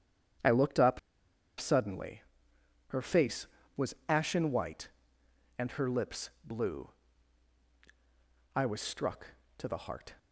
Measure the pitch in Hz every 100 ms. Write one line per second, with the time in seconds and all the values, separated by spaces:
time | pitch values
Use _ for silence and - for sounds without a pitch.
0 | _ _ _ _ 139 120 143 - 127 -
1 | _ _ _ _ _ - - 139 110 92
2 | 90 - _ _ _ _ _ _ _ 131
3 | - 180 123 - - _ _ - 131 -
4 | - 156 160 180 160 120 80 - - _
5 | _ _ _ _ _ - 120 - 131 123
6 | 107 - - _ - 113 107 71 62 _
7 | _ _ _ _ _ _ _ _ - _
8 | _ _ _ _ _ 135 131 104 - -
9 | 104 - - - _ - - 82 - 64
10 | - - _